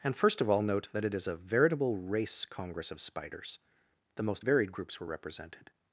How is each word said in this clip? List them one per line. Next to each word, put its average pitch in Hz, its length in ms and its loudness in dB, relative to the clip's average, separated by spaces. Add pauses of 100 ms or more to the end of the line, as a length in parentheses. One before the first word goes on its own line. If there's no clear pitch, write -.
And 135 120 0
first - 260 4
of 110 80 4
all 104 120 6
note 104 320 0
that 107 120 0
it 104 80 0
is 95 140 -2
a 87 80 -2
veritable 123 600 2
race 98 500 -2
congress 85 460 -8
of 80 100 -10
spiders; - 580 -8 (560)
the 113 80 -4
most 107 220 -2
varied 113 320 4
groups - 280 -10
were 87 60 -10
represented. 82 680 -10 (240)